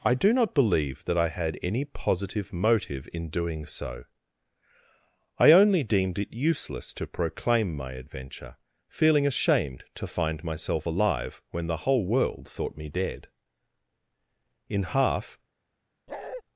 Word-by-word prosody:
I 125 - +4
do 200 - +4
not 240 -7 +2
believe 80 - +2
that 85 -1 0
I 85 0 +3
had 80 -1 -3
any 115 +10 -1
positive 100 -6 -2
motive 90 - 0
in 85 -1 -5
doing 80 -1 -3
so. - - -6 1.3
I - - +9
only 190 -3 +7
deemed 95 -4 0
it 100 - -3
useless 150 +8 -1
to - - -5
proclaim 95 +2 0
my 65 -2 -6
adventure, 65 +1 -10 0.3
feeling 150 -2 +3
ashamed 70 - +1
to - - -5
find 80 -1 -2
myself 80 +1 -2
alive 95 +5 0
when 85 0 -4
the 80 -2 -1
whole 125 +2 +1
world 125 +7 0
thought - - -5
me 75 -1 -7
dead. 95 +5 -4 1.4
In 100 -2 -1
half 135 +8 0
90 Hz, 135 wpm, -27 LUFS, 80-125 Hz, 1.4 s, I